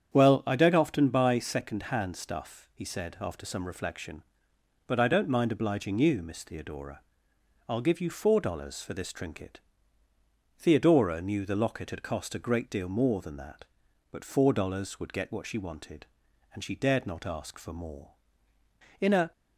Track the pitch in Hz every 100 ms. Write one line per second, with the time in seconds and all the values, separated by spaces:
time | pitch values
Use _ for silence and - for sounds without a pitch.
0 | _ 139 135 135 - 127 165 175 151 -
1 | 139 127 127 123 - 131 - 104 - 123
2 | 95 82 - 85 - - _ _ 95 104
3 | 85 - 95 - 101 101 90 87 87 -
4 | - 80 _ _ _ _ _ _ - 120
5 | 120 180 190 123 120 107 110 101 107 101
6 | 160 117 82 - - 80 76 73 69 69
7 | _ _ _ _ _ _ - 117 131 170
8 | 175 - 214 214 104 80 71 - - -
9 | - - 82 78 - - _ _ _ _
10 | _ _ _ _ _ _ 175 147 160 156
11 | 95 82 92 104 95 101 110 - - 92
12 | - 107 - 95 120 120 - 107 90 101
13 | 131 98 82 69 69 60 - _ _ _
14 | _ - - - 135 110 95 95 98 -
15 | 82 98 92 104 - 113 95 76 - 76
16 | - _ _ _ _ - - 95 131 131
17 | 101 85 98 78 - - - 85 82 71
18 | - _ _ _ _ _ _ _ - _
19 | 196 196 165 _ _